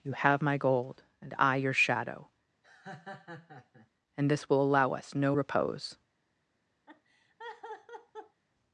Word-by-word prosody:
You 135 -3 -8
have 140 +3 +2
my 140 -2 0
gold 130 -2 -2 0.2
and - - -15
I 135 -1 +3
your 135 0 -2
shadow, - - +1 1.9
and 145 0 0
this 150 -1 -2
will 140 -1 +3
allow 140 -2 +3
us - - -10
no 140 0 +1
repose. 140 0 -3
140 Hz, 105 wpm, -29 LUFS, 135-140 Hz, 1.9 s, I